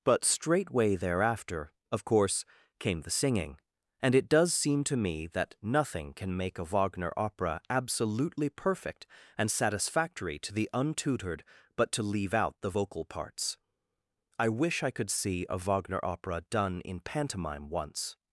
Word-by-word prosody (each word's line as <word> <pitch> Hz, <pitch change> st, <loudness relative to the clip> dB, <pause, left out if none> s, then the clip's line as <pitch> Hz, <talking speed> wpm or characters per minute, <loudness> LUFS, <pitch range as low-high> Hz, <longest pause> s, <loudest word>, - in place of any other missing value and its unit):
But -, -, +5 dB
straightway 155 Hz, -, +4 dB
thereafter, 90 Hz, -2 st, 0 dB, 0.2 s
of -, -, -2 dB
course, 100 Hz, -4 st, +4 dB, 0.4 s
came 80 Hz, -, -1 dB
the 85 Hz, -, -10 dB
singing, 95 Hz, -, +1 dB, 0.4 s
and 130 Hz, -1 st, +5 dB
it 135 Hz, -, +6 dB
does 160 Hz, +3 st, +7 dB
seem 145 Hz, -2 st, +4 dB
to 140 Hz, -2 st, +1 dB
me 85 Hz, -7 st, -2 dB
that 85 Hz, -, -3 dB
nothing 105 Hz, -, 0 dB
can 95 Hz, +3 st, -5 dB
make 95 Hz, 0 st, -4 dB
a 90 Hz, -, -5 dB
Wagner 90 Hz, -1 st, 0 dB
opera 95 Hz, -6 st, -2 dB
absolutely 130 Hz, +4 st, 0 dB
perfect 190 Hz, +5 st, -3 dB, 0.3 s
and 110 Hz, 0 st, +2 dB
satisfactory 105 Hz, -, +1 dB
to 105 Hz, -, -7 dB
the 110 Hz, 0 st, 0 dB
untutored 125 Hz, -, -1 dB, 0.3 s
but -, -, +2 dB
to -, -, +1 dB
leave 100 Hz, -2 st, -2 dB
out -, -, +2 dB
the -, -, -3 dB
vocal 100 Hz, -6 st, -2 dB
parts. -, -, -4 dB, 0.8 s
I 115 Hz, -, +3 dB
wish 160 Hz, +10 st, +1 dB
I 135 Hz, -, +1 dB
could 120 Hz, -4 st, -4 dB
see 90 Hz, -2 st, +1 dB
a -, -, -2 dB
Wagner 95 Hz, +1 st, 0 dB
opera 85 Hz, 0 st, -4 dB
done 100 Hz, -6 st, 0 dB
in 90 Hz, -1 st, -9 dB
pantomime 85 Hz, -, -4 dB
once. -, -, -4 dB
105 Hz, 155 wpm, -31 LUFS, 90-130 Hz, 0.8 s, does